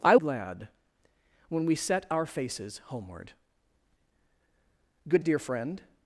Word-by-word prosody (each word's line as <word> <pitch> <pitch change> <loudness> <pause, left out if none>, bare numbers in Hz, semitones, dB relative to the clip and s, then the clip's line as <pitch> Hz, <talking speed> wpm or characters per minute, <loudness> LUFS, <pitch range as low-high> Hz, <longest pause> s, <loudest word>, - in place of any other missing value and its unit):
I 230 - +11
glad 110 - +3 0.8
when 165 0 0
we 165 -1 +4
set 185 +4 0
our 160 0 +1
faces 125 -9 -6
homeward. 95 -9 -11 1.7
Good 175 +1 +5
dear 160 -3 +4
friend. 140 +7 -4
150 Hz, 110 wpm, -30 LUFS, 110-165 Hz, 1.7 s, I